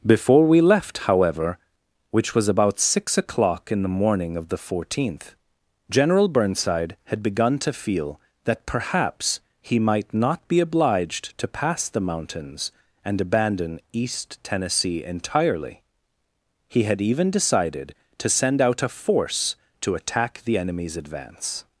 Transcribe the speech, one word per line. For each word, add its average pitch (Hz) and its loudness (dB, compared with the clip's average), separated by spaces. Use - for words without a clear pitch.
Before 123 8
we 165 8
left, 185 4
however, 87 2
which - 0
was 110 2
about 104 2
six - 0
o'clock 92 -2
in 101 0
the 95 -2
morning 95 0
of 82 -8
the 92 -2
fourteenth, 90 -6
General 180 4
Burnside 95 0
had 110 -6
begun 113 0
to 147 -4
feel 78 -4
that - -2
perhaps - -4
he - -2
might 107 0
not 123 -2
be 170 2
obliged 151 0
to - -4
pass - -4
the 107 -4
mountains 80 -8
and 101 -2
abandon 92 0
East - -8
Tennessee 92 -4
entirely. 90 -4
He - 0
had 104 0
even 127 0
decided 85 -2
to - -4
send 135 2
out 123 2
a 127 -2
force - -2
to 98 -2
attack - -4
the 113 0
enemy's 87 -4
advance. 73 -12